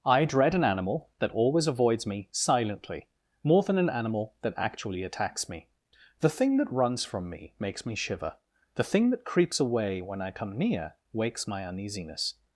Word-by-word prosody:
I 130 +4 +7
dread 135 +3 +4
an 175 - +4
animal 95 -5 0
that - - +1
always 135 +9 +3
avoids 120 -5 +3
me 100 -1 -5
silently 105 -5 0 0.4
more 165 +6 +7
than 200 -1 +1
an 180 -2 +4
animal 110 -3 -3
that - - -3
actually 95 -1 -4
attacks 95 - -3
me. - - -12 0.5
The 160 - +6
thing 260 - +3
that 285 -1 +1
runs 125 -1 +1
from 90 -3 -6
me 85 - -14
makes - - -5
me - - -5
shiver, - - -4 0.4
the - - +2
thing 230 +6 +4
that 245 0 -3
creeps 175 -4 +3
away 110 -8 0
when 95 +1 -8
I 95 0 -5
come 100 0 -8
near 220 +6 -1 0.2
wakes 110 0 -2
my 95 -3 -5
uneasiness. 90 -4 -5
115 Hz, 180 wpm, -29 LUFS, 100-160 Hz, 0.5 s, I